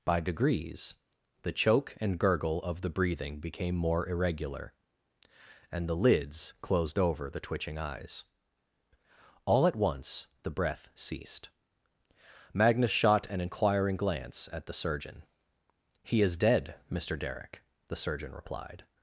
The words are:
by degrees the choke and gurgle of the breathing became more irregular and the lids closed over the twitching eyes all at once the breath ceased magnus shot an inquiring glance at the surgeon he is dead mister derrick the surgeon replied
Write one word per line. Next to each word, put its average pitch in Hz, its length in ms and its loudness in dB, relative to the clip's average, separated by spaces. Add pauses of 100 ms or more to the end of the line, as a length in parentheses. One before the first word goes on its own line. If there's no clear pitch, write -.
by 85 160 2
degrees 82 760 -2 (480)
the 87 80 -2
choke - 480 2
and 98 200 0
gurgle 85 440 2
of 87 180 -4
the 90 80 -2
breathing 76 500 0
became 87 360 -4
more 85 340 0
irregular 80 640 -2 (960)
and 85 160 -2
the 82 80 0
lids 82 680 2
closed 85 380 0
over 76 300 0
the 73 100 -6
twitching 78 380 -6
eyes - 460 -6 (1200)
all 123 220 6
at 170 80 2
once 80 520 -2 (160)
the - 60 -4
breath 78 460 -2
ceased - 540 -8 (1040)
magnus 113 380 6
shot 107 360 4
an 95 140 -2
inquiring 98 560 2
glance 87 540 -2
at 80 160 -8
the 85 60 -8
surgeon 78 500 -4 (760)
he 113 200 0
is 90 160 2
dead 104 380 2 (140)
mister 82 280 -2
derrick 65 440 -8 (280)
the - 100 -4
surgeon 71 320 -4
replied - 540 -10 (180)